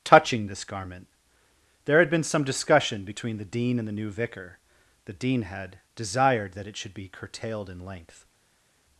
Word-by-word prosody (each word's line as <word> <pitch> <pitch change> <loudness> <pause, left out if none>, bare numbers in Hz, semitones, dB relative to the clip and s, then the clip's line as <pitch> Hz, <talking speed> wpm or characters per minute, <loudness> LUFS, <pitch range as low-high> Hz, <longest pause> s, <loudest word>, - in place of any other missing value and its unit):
Touching 155 -10 +7
this 100 -1 -8
garment, 90 -2 -11 0.8
there 150 +1 +6
had 175 -2 +7
been 165 -1 +2
some 155 +1 +1
discussion 135 -5 +3
between 105 +3 -7
the 105 - -10
dean 120 +4 -1
and 110 - -5
the 105 - -8
new 105 +1 -6
vicar. 115 +3 -8 0.5
The - - -12
dean 125 +4 -1
had 95 -1 -11 0.2
desired 115 -2 +2
that 100 +1 -12
it 105 - -13
should 110 -4 -9
be 100 -3 -13
curtailed 105 +1 -10
in 90 -1 -15
length. 95 -4 -17
110 Hz, 175 wpm, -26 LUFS, 95-125 Hz, 0.8 s, Touching